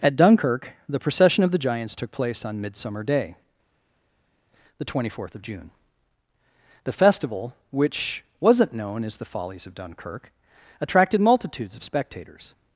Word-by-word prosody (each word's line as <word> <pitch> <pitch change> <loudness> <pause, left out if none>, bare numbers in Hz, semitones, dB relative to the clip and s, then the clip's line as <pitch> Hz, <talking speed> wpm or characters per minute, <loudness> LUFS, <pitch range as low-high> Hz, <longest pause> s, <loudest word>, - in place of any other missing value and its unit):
At 145 -1 +4
Dunkirk 140 - +5 0.2
the 140 -1 -3
procession 185 +7 +4
of 180 - +2
the 180 - +1
giants 115 -5 -3
took 120 -3 -9
place 120 -4 -5
on 105 -2 -7
Midsummer 105 +1 -8
Day, 140 +4 -2 1.4
the - - -7
twenty - - -4
fourth - - -11
of 110 - -14
June. 100 -6 -13 1.1
The - - -4
festival, 195 -11 +2
which 145 +1 -2 0.2
wasn't 230 - +5
known 110 0 -7
as 110 0 -9
the - - -11
Follies 90 +1 -10
of 95 - -18
Dunkirk, 90 -3 -14 0.5
attracted 185 +3 +3
multitudes 215 - +2
of - - -16
spectators. - - -8
130 Hz, 145 wpm, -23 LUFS, -, 1.4 s, Dunkirk